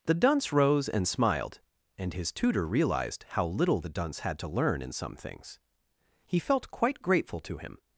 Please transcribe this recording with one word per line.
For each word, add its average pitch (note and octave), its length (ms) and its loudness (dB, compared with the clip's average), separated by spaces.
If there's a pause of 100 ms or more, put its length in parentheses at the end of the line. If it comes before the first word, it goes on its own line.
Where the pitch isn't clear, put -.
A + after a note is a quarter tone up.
The E3 80 4
dunce C#4 360 4
rose C#3+ 380 4
and F#2 180 2
smiled, D#2 520 0 (360)
and F#2 160 -4
his E2+ 200 -4
tutor D#3 340 0
realized D#2+ 640 0
how F#2+ 160 0
little G#2+ 360 0
the E2 100 -6
dunce D#2+ 300 -4
had D#2+ 200 -4
to E2+ 80 -8
learn F#2 340 0
in B1+ 120 -6
some - 240 -8
things. - 420 -14 (640)
He F3 140 0
felt - 320 -2
quite - 300 -2
grateful D#3+ 400 0
to - 160 -8
him. - 220 -12 (180)